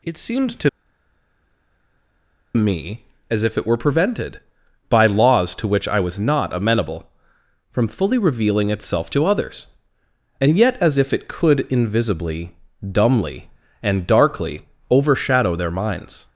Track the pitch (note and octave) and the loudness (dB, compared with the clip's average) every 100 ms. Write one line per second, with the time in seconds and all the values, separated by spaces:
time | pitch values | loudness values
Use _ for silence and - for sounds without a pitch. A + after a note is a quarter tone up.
0 | - D#3+ - B3 C4 A#3+ D3+ _ _ _ | -10 -10 -4 -2 -2 0 -2 _ _ _
1 | _ _ _ _ _ _ _ _ _ _ | _ _ _ _ _ _ _ _ _ _
2 | _ _ _ _ _ A#2 G#2+ F2 D2+ A2 | _ _ _ _ _ 0 0 0 -6 -14
3 | _ _ _ A2 A2 - G#2+ A#2 D3 D3 | _ _ _ -2 0 -2 -2 0 0 0
4 | G#3 G#3+ D#2 - _ _ _ _ _ A2+ | -2 -4 -10 -12 _ _ _ _ _ 4
5 | A2 G2+ B2 A#2 F2+ - G#2 G2+ - G#2 | 4 4 4 4 0 -4 -2 -2 0 -2
6 | F2+ F#2+ A2+ D3+ F#2 F2+ G#2 A2+ D2+ D#2+ | -2 -2 -2 -2 -2 -2 0 0 -2 -8
7 | - _ _ _ _ _ _ - A2+ - | -14 _ _ _ _ _ _ -2 -2 0
8 | G3 B3 G3 A#2+ G#2+ G#2 G#2 G#2+ - E2+ | 0 2 0 0 0 2 0 -2 -4 -4
9 | E2+ C#3 E3 G3 - - - _ _ _ | -2 -2 0 0 -4 -10 -18 _ _ _
10 | _ _ _ _ C#3 E3 B3 B3 E3+ C3+ | _ _ _ _ 2 4 2 2 0 2
11 | C3+ B2 - - D#3+ C#3+ - B2+ A2+ A2 | 0 -2 -4 -2 2 2 2 0 0 0
12 | A#2 E2 E2+ D#2+ E2+ - - _ G2 F#2+ | -2 -4 -4 -6 -10 -16 -20 _ -4 2
13 | A2+ B2+ D#2 B1+ - _ _ _ G#2+ G2 | 2 2 -2 -8 -18 _ _ _ -2 -2
14 | F2+ A2+ D3 - E2 D2+ _ _ _ C3 | 2 4 4 0 -8 -8 _ _ _ 0
15 | D3 C3 - B2+ G#2 E2+ E2+ F2 G#2+ E2+ | 2 -2 0 0 0 -2 -4 -2 -4 -6
16 | - - - | -10 -16 -16